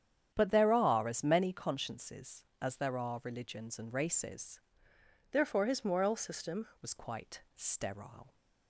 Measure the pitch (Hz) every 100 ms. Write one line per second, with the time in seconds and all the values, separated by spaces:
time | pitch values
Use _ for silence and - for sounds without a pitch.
0 | _ _ _ - 202 214 214 233 185 113
1 | 110 117 147 170 185 185 170 135 - 123
2 | - - 131 - _ _ 131 - 139 127
3 | 120 120 123 120 120 117 113 - 113 127
4 | 165 - 95 - - - _ _ _ _
5 | _ _ _ 269 294 202 208 269 208 180
6 | 196 226 - 165 - 185 226 _ - -
7 | - 113 90 - _ - - - 101 98
8 | 139 117 127 _ _ _